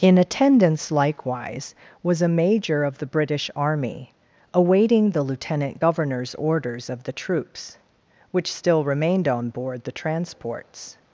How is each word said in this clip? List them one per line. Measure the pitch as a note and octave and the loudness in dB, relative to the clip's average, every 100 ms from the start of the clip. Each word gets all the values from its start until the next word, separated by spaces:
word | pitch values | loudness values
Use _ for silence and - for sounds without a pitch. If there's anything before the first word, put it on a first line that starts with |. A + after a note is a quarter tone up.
In | F#3 F3+ | 8 6
attendance, | F3+ - C#4 C4 F3+ D#3 - | 4 2 4 6 6 2 0
likewise, | D3+ C#3+ D3+ C3 B2 - B2 - _ - _ | 0 0 -2 -6 -6 -8 -12 -14 _ -20 _
was | F3 E3+ | -2 2
a | E3+ | 2
major | E3+ F3 A3 G3 D3 | 2 2 2 0 0
of | C#3+ C3+ | -2 -4
the | |
British | C#3 D#3 D3 D3 - | -4 -2 0 -2 -4
army, | C#3+ D3 D3+ B2 - B2+ _ _ _ _ | -2 -2 0 -4 -8 -16 _ _ _ _
awaiting | F3+ F3 F#3+ A3 A3+ G#3+ | 2 4 4 4 4 2
the | D#3+ | 0
lieutenant | C3+ C3+ - D3+ C#3 - | -2 -4 -4 -2 -2 0
governor's | E3 E3 D3 B2+ B2 - | 0 2 -2 -4 -6 -4
orders | D#3 D#3+ B2+ A#2+ - | -2 -2 -2 -8 -10
of | B2 | -8
the | - | -8
troops, | - - E3+ B2 - - - _ _ _ _ _ | -10 -4 -4 -4 -14 -18 -20 _ _ _ _ _
which | F#3 - | -4 -4
still | - F3+ D#3+ C#3+ | -2 2 2 2
remained | C#3 D#3+ F#3+ D3+ | 0 0 2 0
on | A#2+ A#2+ | -2 -4
board | B2 C3 B2+ | -6 -8 -8
the | B2 | -10
transports. | - D#3+ D#3+ E3+ - A#2 A2+ - - - - _ | -6 -4 -4 -6 -10 -10 -10 -14 -20 -20 -20 _